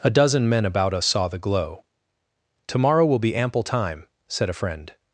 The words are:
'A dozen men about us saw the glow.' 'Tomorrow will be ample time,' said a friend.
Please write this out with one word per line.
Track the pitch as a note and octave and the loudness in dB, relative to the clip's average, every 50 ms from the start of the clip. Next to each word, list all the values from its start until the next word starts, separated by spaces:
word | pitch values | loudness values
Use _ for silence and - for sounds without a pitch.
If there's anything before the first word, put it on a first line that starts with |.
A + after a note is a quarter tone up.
| - | 2
'A | C3 | 4
dozen | A2 C#3+ C#3+ C#3 C3 C#3 A#2+ A2+ | 4 4 4 4 4 2 2 2
men | A#2 A2+ G#2+ | 2 2 0
about | F#2+ F#2 G2+ F#2+ G2 F#2 | 0 0 0 0 0 -2
us | F2+ - | -2 -2
saw | - - G#2 F#2 | -2 0 0 -2
the | F2+ G2 F2+ | -2 -4 -6
glow.' | - G2+ G2 F#2+ E2 D2+ E2+ - _ _ _ _ _ _ _ _ _ _ _ _ _ _ _ _ _ | -4 -2 0 0 -2 -4 -8 -16 _ _ _ _ _ _ _ _ _ _ _ _ _ _ _ _ _
'Tomorrow | - - B2+ B2+ C#3 D#3 E3 E3 | -4 -2 0 2 4 4 4 4
will | D#3 C3+ A#2 | 4 2 2
be | A2 A2+ - | 2 0 0
ample | A#2 B2 B2 - B2 | 0 -2 -2 -2 -4
time,' | G#2+ - - B2 G#2 F2 D#2+ D#2 - _ _ _ _ | -4 -2 -4 -2 -2 -4 -6 -10 -14 _ _ _ _
said | _ - - A2+ F#2 | _ -4 -4 -4 -4
a | |
friend. | F2 - - F#2 D#2+ D#2 D#2 D#2+ - _ _ _ | -2 -4 -6 -6 -6 -8 -12 -18 -20 _ _ _